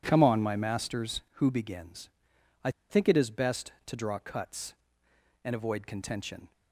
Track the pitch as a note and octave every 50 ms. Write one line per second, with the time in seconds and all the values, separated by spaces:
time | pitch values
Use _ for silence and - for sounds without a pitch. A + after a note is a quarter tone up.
0 | - - D#3 D#3+ D#3 B2+ A2+ A2 G#2+ G#2+ G#2 G#2 G#2+ A2 A2+ A#2 - - - A#2+
1 | A2+ A2 - - _ _ _ - C#3+ C3+ B2 B2 G#2+ G#2+ F#2+ F2 E2 E2 F2 -
2 | - _ _ _ _ _ _ _ _ _ _ _ - C3 - _ _ _ - G#3
3 | G3 - - D3+ C3 A2+ A2 - B2+ B2+ B2 - - - - _ _ - - A#2
4 | A2+ G#2+ G2+ G2+ _ - - A#2+ G2 _ - - - - _ _ _ _ _ _
5 | _ _ _ _ _ _ _ _ _ B2 A#2+ A2+ A2 A2+ G#2+ G#2+ G2+ - - G2+
6 | - - A#2 G#2 - - - F2 - _ _ _ _ _